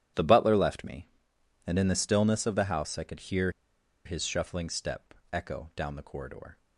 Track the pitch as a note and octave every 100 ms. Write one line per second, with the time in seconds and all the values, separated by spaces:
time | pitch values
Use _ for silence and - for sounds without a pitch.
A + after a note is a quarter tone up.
0 | _ - E2 A#2 A2 G#2+ D#2 - - -
1 | - _ _ _ _ _ - F2 F#2+ F2+
2 | - G#2 G#2+ A2 A#2 G2+ G2 D#2+ D2+ -
3 | D#2+ D#2+ - F#2 F#2 - _ _ _ _
4 | - E2+ - F2 D#2+ F2 E2 - D2 C2
5 | _ - _ F2 - - D#2+ - D2 C#2+
6 | - C#2+ C2 G1+ - - _